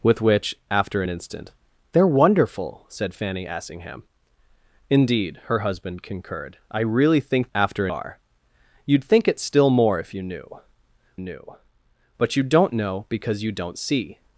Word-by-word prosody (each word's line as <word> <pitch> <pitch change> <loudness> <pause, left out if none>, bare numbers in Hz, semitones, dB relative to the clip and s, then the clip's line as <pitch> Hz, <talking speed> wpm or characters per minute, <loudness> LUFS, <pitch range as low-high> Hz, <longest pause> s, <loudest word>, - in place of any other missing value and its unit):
With 115 0 +4
which, 110 -2 +2 0.2
after 100 -1 0
an 90 - -3
instant, 85 -1 -10 0.4
"They're 175 +3 +6
wonderful," 165 +3 +3
said - - -6
Fanny 95 -3 -6
Assingham. - - -11 0.8
"Indeed," 120 - +2
her 115 -2 0
husband 95 -3 -6
concurred, 95 -3 -11
"I 110 - -3
really 140 +7 +3
think 125 -2 -1
after 100 -1 0
are." - - -8 0.7
"You'd 140 -1 +3
think 220 +8 +4
it - - 0
still 140 -1 +4
more 115 -6 +4
if - - -14
you 95 - -8
knew 90 -1 -10 0.7
knew. 95 -1 -12 0.7
But - - 0
you 135 - +4
don't 160 +8 +4
know 105 -2 -4
because 110 -2 -4
you 110 - -2
don't 90 -3 -8
see. - - -3
110 Hz, 150 wpm, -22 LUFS, 95-135 Hz, 0.8 s, They're